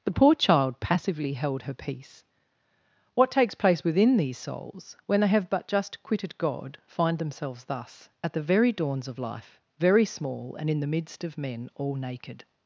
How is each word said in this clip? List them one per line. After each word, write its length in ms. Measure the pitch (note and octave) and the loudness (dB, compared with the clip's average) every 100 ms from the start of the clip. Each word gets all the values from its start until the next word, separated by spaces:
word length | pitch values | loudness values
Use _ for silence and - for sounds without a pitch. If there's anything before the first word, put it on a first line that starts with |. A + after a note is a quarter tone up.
The 60 | - | -2
poor 240 | - C#4 | 6 6
child 440 | D#4 - D#3 C3 B2 | 6 4 4 2 -4
passively 540 | - F3 - D#3 C#3+ | -2 -2 0 -4 -4
held 300 | C3 D3 C3+ | -2 -4 -4
her 100 | - | -6
peace. 500 | B2+ - C3 - - _ _ _ _ _ _ _ _ _ | -8 -8 -10 -14 -20 _ _ _ _ _ _ _ _ _
What 180 | - B3+ | 2 4
takes 240 | C4+ A#3+ | 4 0
place 280 | - G3 E3+ | 4 2 4
within 340 | E3+ D#3+ A3+ B3 | 2 4 4 4
these 200 | C#3 B2 | 0 -4
souls 580 | - B2+ - F#3 - - | -10 -10 -12 -16 -20 -18
when 140 | - G3+ | -2 2
they 60 | G#3 | 4
have 220 | G#3+ F3+ | 2 2
but 180 | F#3+ - | -4 0
just 340 | G3+ G3 - | -2 -2 -14
quitted 340 | - G#3+ F3+ - | -4 -4 -4 -4
God, 400 | D#3+ B2 C3 - | -4 -4 -10 -16
find 340 | _ - E3 E3 | _ -2 -2 0
themselves 460 | D#3+ - C#3+ A#2+ | -6 -6 -10 -10
thus, 440 | - C3 A#2 - - _ | -8 -8 -8 -20 -20 _
at 120 | E3 | -6
the 100 | D#3+ | -4
very 280 | D3+ F#3+ B3 | 0 2 2
dawns 360 | A3 D3 C3+ B2+ | 2 -4 -4 -6
of 140 | A#2+ | -8
life, 420 | A#2+ A2 - _ _ _ | -8 -8 -14 _ _ _
very 260 | F3 G#3 | 4 6
small 520 | G#3+ - C#3+ A#2+ B2 - | 4 -2 -8 -6 -10 -6
and 100 | D3+ | -2
in 120 | D3+ | -2
the 60 | C#3+ | -2
midst 360 | D#3+ D#3+ - | -4 -4 -10
of 160 | E3+ D3+ | -10 -8
men 300 | C#3 A#2 B2 - | -8 -8 -10 -6
all 180 | C#3 | -6
naked! 500 | C3+ C3 B2 - A#2+ - _ | -4 -6 -8 -12 -16 -20 _